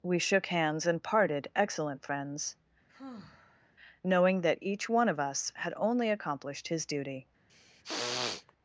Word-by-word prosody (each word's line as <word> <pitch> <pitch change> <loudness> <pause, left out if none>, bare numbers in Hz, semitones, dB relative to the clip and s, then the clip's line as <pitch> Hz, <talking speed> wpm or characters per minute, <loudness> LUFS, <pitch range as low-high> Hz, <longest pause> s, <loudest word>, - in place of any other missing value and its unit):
We 180 0 +1
shook 195 +3 +3
hands 160 -1 +1
and 165 -2 +2
parted 180 -10 +2
excellent 155 -9 0
friends, 140 +1 -4 1.5
knowing 185 0 +5
that 160 -3 +3
each 200 +3 -3
one 230 -2 +5
of 155 -5 -1
us 140 -1 -1
had 170 - -5
only 230 +1 +2
accomplished 145 -9 -4
his 165 0 -2
duty. 140 -3 -6
170 Hz, 125 wpm, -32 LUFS, 145-195 Hz, 1.5 s, knowing